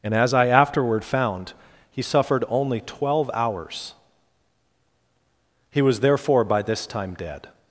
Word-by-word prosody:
And 105 Hz, +1 st, -4 dB
as 120 Hz, +4 st, +3 dB
I 125 Hz, -1 st, +5 dB
afterward 130 Hz, -4 st, +3 dB
found, 105 Hz, -9 st, -3 dB, 0.4 s
he 130 Hz, -, -7 dB
suffered 140 Hz, 0 st, +1 dB
only 125 Hz, -2 st, -2 dB
twelve 145 Hz, +5 st, -2 dB
hours. 115 Hz, 0 st, -5 dB, 1.8 s
He 145 Hz, -, 0 dB
was 130 Hz, -4 st, +3 dB
therefore 140 Hz, -2 st, +3 dB
by 105 Hz, -1 st, 0 dB
this 110 Hz, 0 st, -4 dB
time 95 Hz, -2 st, -7 dB
dead. 85 Hz, -, -12 dB
125 Hz, 130 wpm, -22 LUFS, 110-140 Hz, 1.8 s, I